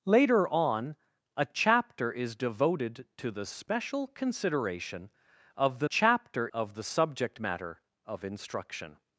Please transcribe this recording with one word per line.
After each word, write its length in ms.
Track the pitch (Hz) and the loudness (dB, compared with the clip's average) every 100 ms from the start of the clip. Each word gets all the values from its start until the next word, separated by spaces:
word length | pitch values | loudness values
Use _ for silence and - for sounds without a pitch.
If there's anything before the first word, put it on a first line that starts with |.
Later 420 | 190 220 277 233 175 | 6 6 8 4 4
on 480 | 160 151 110 131 151 _ _ _ - | 2 2 2 -2 -10 _ _ _ -4
a 80 | |
chapter 640 | 143 - 214 233 - - 120 | -4 2 4 4 2 -4 -4
is 240 | 120 120 | -2 -6
devoted 680 | 110 123 107 147 175 117 117 - - | -2 -4 2 2 2 -4 -6 -18 -8
to 120 | 123 | -6
the 160 | 101 | -6
special 640 | 101 - - 226 - 277 269 | -8 -10 -4 -4 -2 -6 -6
consideration 1000 | - 262 233 190 147 107 87 - 92 95 _ _ _ _ | -4 -4 -2 0 0 -2 -4 -8 -10 -12 _ _ _ _
of 240 | - 135 123 | 0 0 2
the 100 | |
chapter 680 | 139 - 220 240 _ 123 117 | -2 4 4 4 _ -4 -4
of 240 | 113 104 | -2 -4
the 80 | 104 | -6
subject 580 | 107 - 160 135 120 - | -4 0 0 0 -4 -2
matter 400 | 110 87 87 80 _ _ | -4 -4 -6 -12 _ _
of 180 | - 107 | -12 -8
instruction. 720 | 101 101 - 107 - - 80 76 _ | -8 -10 -8 -8 -8 -12 -12 -16 _